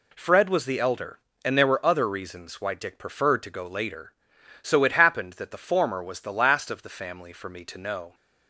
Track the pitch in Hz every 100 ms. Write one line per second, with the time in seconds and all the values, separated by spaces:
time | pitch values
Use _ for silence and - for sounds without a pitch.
0 | _ - - 185 190 180 127 127 127 117
1 | 87 - _ _ 131 135 139 131 156 165
2 | 113 98 92 90 85 - 98 92 101 _
3 | 101 - 143 123 98 90 90 95 110 80
4 | - _ _ _ - - - 151 135 160
5 | 170 123 92 - 98 123 - 180 147 95
6 | 87 92 107 101 127 143 - 107 101 -
7 | 92 90 87 87 95 90 87 92 98 98
8 | 87 _ _ _